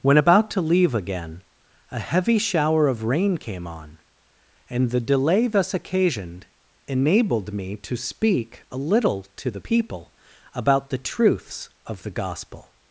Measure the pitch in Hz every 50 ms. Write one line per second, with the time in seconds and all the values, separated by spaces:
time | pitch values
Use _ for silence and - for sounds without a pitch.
0 | - 139 143 151 139 175 175 208 214 220 - 202 165 156 170 185 180 156 120 107
1 | 90 90 92 90 85 82 80 87 _ _ _ _ _ _ _ _ _ _ 131 117
2 | 104 - 139 180 180 233 233 208 - - - 165 147 156 160 160 151 139 123 107
3 | 113 110 127 165 196 202 185 - - - 95 90 87 85 82 80 80 76 76 -
4 | _ _ _ _ _ _ _ _ _ _ _ _ _ _ 127 123 127 120 120 123
5 | 117 120 139 135 131 151 180 214 240 247 208 202 175 - - 185 - - 190 190
6 | 185 175 127 110 90 85 87 90 - _ _ _ _ _ _ _ _ - 135 127
7 | 135 147 185 226 240 190 127 110 98 98 98 101 95 92 101 - - - 127 123
8 | - - - _ - 220 196 135 110 - - - - _ - 131 139 156 196 240
9 | 233 147 104 98 95 _ _ - - 127 95 98 - - 226 233 220 226 95 87
10 | 80 _ _ _ _ - - - _ - - 120 110 131 135 139 135 - - 131
11 | - - - - 233 202 123 92 - - - - - - _ _ _ - 110 98
12 | - 107 90 - 98 92 87 - - _ - 80 - _ _ _ _ _